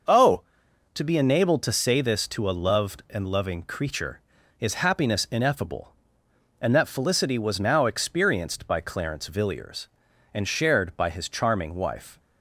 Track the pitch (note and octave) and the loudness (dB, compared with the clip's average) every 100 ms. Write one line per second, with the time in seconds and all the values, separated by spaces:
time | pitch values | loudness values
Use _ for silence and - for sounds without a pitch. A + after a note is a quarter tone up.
0 | - A3+ B3 F2+ _ _ _ _ _ - | 6 8 8 4 _ _ _ _ _ -6
1 | D3+ E3 C3 D3 F#3+ D3 - G#2+ - B2+ | 0 2 4 4 4 2 0 0 2 2
2 | B2 G#2+ - - G2 F2 F2+ G#2 G2+ - | 2 0 -2 -2 -2 0 2 2 0 -8
3 | - G#2+ F#2+ G2 F#2+ F2 - - C#3+ - | -10 -6 -2 -2 -2 -6 -8 -6 -6 -4
4 | C#2+ - _ _ _ _ A2+ - F3+ F#3+ | -8 -10 _ _ _ _ -4 0 0 2
5 | C3+ G2+ - A#2 C3 C#3+ F2 A#1 - _ | 0 0 -2 0 0 -2 -6 -8 -14 _
6 | _ _ _ _ _ _ A#2 C#3 D3+ - | _ _ _ _ _ _ 2 2 2 -4
7 | C#3 F#3 D3+ B2 G#2+ F#2+ G#2 D3+ A#2+ - | -2 0 0 0 -2 0 0 2 2 -2
8 | - E3 G3 G#2 E2 - - E2+ - G2 | -4 0 0 0 -4 -8 -4 -4 -2 -6
9 | D#2+ D#2 - E2+ G#2 C#2 G1+ - - _ | -4 -6 -6 -2 -2 -4 -10 -14 -16 _
10 | _ _ _ G#2+ G2 - D#3+ B2+ F2+ - | _ _ _ -6 -4 0 2 2 0 -2
11 | E2+ E2+ - - A#2 G#2 D#2+ F2 F2 A1 | -2 -2 -10 -2 0 0 -4 -4 -6 -6
12 | - - _ _ | -14 -20 _ _